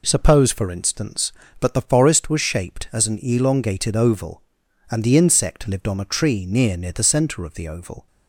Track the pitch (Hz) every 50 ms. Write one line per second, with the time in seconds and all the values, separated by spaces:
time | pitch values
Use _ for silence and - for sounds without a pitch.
0 | - - - 139 - - 151 143 135 120 - - 107 92 87 87 - - - -
1 | 101 - - - - - - _ - _ _ - - 127 _ 127 - _ 135 123
2 | 131 151 165 - - - 156 151 - - - 107 92 87 _ - - - - 113
3 | 110 107 110 101 - 127 120 120 127 135 135 139 117 110 95 95 - 117 95 110
4 | 120 120 110 95 - 80 - _ _ _ _ _ _ _ _ _ _ - 113 110
5 | 107 117 131 156 175 170 - - 113 87 _ - - 101 98 92 _ 107 98 98
6 | 98 _ - - 165 151 120 101 92 90 101 127 131 110 90 87 90 90 - -
7 | - - - 151 160 147 - - 87 - _ - 85 78 80 85 90 - - -
8 | _ _ _ _ _